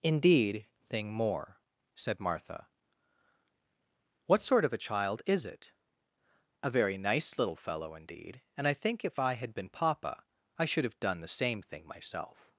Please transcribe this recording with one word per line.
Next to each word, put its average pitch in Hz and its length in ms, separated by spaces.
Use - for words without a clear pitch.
Indeed 143 600
thing 107 260
more," 107 480
said - 240
Martha." 85 480
What 196 160
sort 240 240
of - 80
a - 40
child 101 480
is 190 200
it?" - 260
A 139 60
very 107 280
nice 101 400
little 98 180
fellow 80 400
indeed, 80 460
and 143 100
I 143 60
think 220 320
if 170 140
I 131 160
had 117 200
been 95 160
papa - 540
I 165 80
should 151 180
have 113 160
done 92 200
the 82 80
same 117 340
thing 80 240
myself." - 640